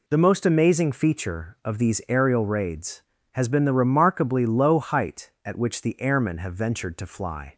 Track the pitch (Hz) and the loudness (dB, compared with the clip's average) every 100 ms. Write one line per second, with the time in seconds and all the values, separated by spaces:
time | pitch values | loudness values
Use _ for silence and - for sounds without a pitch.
0 | _ 151 175 190 185 160 170 165 160 127 | _ 4 4 4 2 4 4 4 0 0
1 | 156 151 104 82 82 - 113 107 120 104 | 0 0 -6 -8 -10 -10 -8 -2 0 -2
2 | - 127 135 123 104 104 92 78 85 - | -2 0 2 2 0 -2 -2 -6 -12 -16
3 | _ _ _ - 120 143 143 131 123 139 | _ _ _ -4 0 2 2 2 2 4
4 | 175 - 131 127 117 113 143 160 - 143 | 2 2 -2 0 0 2 4 2 0 -2
5 | 87 - - _ - 92 117 - 120 - | -4 -8 -20 _ -12 -4 -4 -4 -8 -4
6 | 127 139 110 82 92 90 113 110 92 85 | -2 0 0 -4 -8 -4 -4 -4 -6 -10
7 | 92 - 92 76 69 | -14 -8 -8 -8 -12